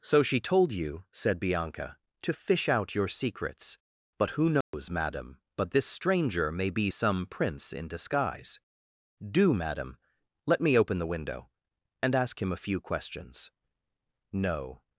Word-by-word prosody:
"So 150 -1 +6
she 130 -1 +3
told 185 +8 +4
you," 80 -3 -5
said 90 - +2
Bianca, 85 -4 -3 0.3
"to - - 0
fish - - +1
out - - +2
your 100 -1 +2
secrets; - - -1 0.4
but - - +1
who 155 +2 +3
knows, 130 - -1
Madam, 75 -6 -4
but - - -2
this 140 0 +4
stranger 145 - +2
may 95 +3 -1
be 105 +1 +1
some 95 -2 +1
Prince 70 - 0
in 80 -1 -8
disguise? 85 -1 0 0.6
Do, 155 - +4
Madam, 75 - -4 0.5
let - - +4
me - - +6
open 90 - +4
the 85 0 -3
window, 80 -3 -6 0.5
and 130 +1 +3
ask 125 -3 +1
him 95 -2 -1
a 85 - -6
few 95 -3 -1
questions." - - -6 0.8
"No 85 -10 -3
95 Hz, 150 wpm, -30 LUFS, 80-125 Hz, 0.8 s, So